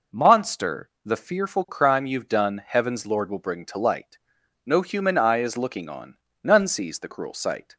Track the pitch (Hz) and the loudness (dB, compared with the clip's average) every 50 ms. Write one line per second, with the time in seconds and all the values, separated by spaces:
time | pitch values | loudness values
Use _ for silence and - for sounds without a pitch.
0 | _ _ - 110 147 190 226 220 202 - - - 101 87 73 - - _ _ _ | _ _ -6 4 6 6 6 6 4 -4 -6 -4 -4 -4 -4 -6 -12 _ _ _
1 | _ 104 110 - - - 180 190 196 190 - 196 180 - - - 147 139 135 135 | _ -4 -4 -4 -4 -8 -4 -4 -4 -4 -4 -6 -6 -6 0 4 4 4 4 4
2 | 139 135 131 131 113 _ 110 107 104 101 101 101 - - - 123 117 123 123 110 | 0 -2 -4 -4 -2 _ 2 2 2 2 -2 -6 -10 0 0 0 0 0 -4 -6
3 | - 104 110 107 104 90 101 92 - 95 87 87 85 - - 98 110 113 90 - | -2 -2 -2 -2 0 -2 -6 -4 -4 -4 -4 -4 -8 -10 -6 0 0 0 0 0
4 | - _ - _ _ _ _ _ _ _ _ _ _ 120 143 180 190 - - 202 | -6 _ -20 _ _ _ _ _ _ _ _ _ _ 0 0 0 0 -2 -4 -2
5 | 190 190 185 156 113 113 113 120 120 120 110 120 123 123 - 98 82 76 73 65 | -2 0 2 4 4 4 2 2 0 -2 -2 -4 -4 -4 -6 -8 -10 -10 -12 -12
6 | 58 65 - _ _ _ _ _ - 151 208 208 196 - - - 92 80 76 - | -14 -16 -20 _ _ _ _ _ 2 4 4 4 4 0 -4 -6 -6 -8 -8 -10
7 | - 87 - - 85 65 - - - 92 76 - _ _ - | -12 -12 -10 -10 -10 -10 -8 -6 -4 -4 -4 -6 _ _ -20